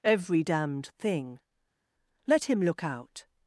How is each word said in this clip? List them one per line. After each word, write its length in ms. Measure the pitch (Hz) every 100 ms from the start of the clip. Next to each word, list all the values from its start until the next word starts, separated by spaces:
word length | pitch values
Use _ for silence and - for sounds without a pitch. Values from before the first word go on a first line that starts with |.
Every 400 | 220 214 175 165
damned 500 | 160 156 151 139 139 _
thing. 420 | 214 170 127 123 _ _ _ _ _ _ _ _ -
Let 200 | 277 -
him 100 | 226
look 240 | 175 160
out!" 420 | 160 123 123 - - _